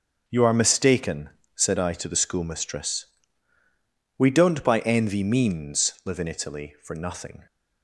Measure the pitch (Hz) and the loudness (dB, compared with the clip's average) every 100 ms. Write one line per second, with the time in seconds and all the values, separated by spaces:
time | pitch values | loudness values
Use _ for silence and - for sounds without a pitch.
0 | _ _ _ 120 120 117 113 - 135 127 | _ _ _ 4 4 4 2 4 4 4
1 | - 73 76 _ _ - - 95 90 85 | 0 -8 -10 _ _ -4 -2 0 -2 -4
2 | 85 85 - 90 82 82 - 76 - - | -6 -4 -2 -4 -6 -8 -8 -8 -8 -8
3 | - _ _ _ _ _ _ _ _ _ | -10 _ _ _ _ _ _ _ _ _
4 | _ - 131 135 180 151 - 110 113 117 | _ 2 2 6 4 4 2 2 2 2
5 | 110 101 98 127 120 85 73 71 - - | 0 -2 0 2 0 -2 -6 -4 -4 -6
6 | 98 87 82 78 - 73 73 _ - 80 | -10 -6 -6 -6 -10 -10 -12 _ -14 -10
7 | 90 - - - - _ _ _ | -10 -10 -16 -18 -20 _ _ _